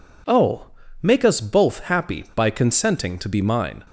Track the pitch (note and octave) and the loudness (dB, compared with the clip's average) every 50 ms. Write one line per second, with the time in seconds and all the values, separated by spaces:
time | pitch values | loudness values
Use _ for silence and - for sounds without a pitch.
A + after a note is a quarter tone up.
0 | - - - - - - - B3 D#3+ G2+ A2 - - - - - - - - - | -20 -20 -20 -12 -2 2 4 4 4 2 0 -6 -12 -20 -20 -20 -20 -20 -14 -2
1 | - F3 B3+ C#4 - A3+ E3+ - A2+ G#2 - G3+ G3 C3 - - - - F3+ F3+ | 2 2 4 4 4 2 2 0 -4 0 2 4 4 2 0 -4 -4 -2 -2 -2
2 | - - F2+ - - - - - A2 A2 - - B2+ A#2+ - - - A2+ - - | -2 -4 -8 -10 -10 -8 -2 0 0 0 2 2 0 0 2 0 0 0 -2 -2
3 | - F2+ F2+ F2 - G2 G2 G#2 F#2+ G#2 A2+ A#2+ G2 C#2 G#1 - - - | -4 -8 -8 -8 -6 -2 -2 0 0 0 0 -2 -4 -6 -8 -14 -18 -20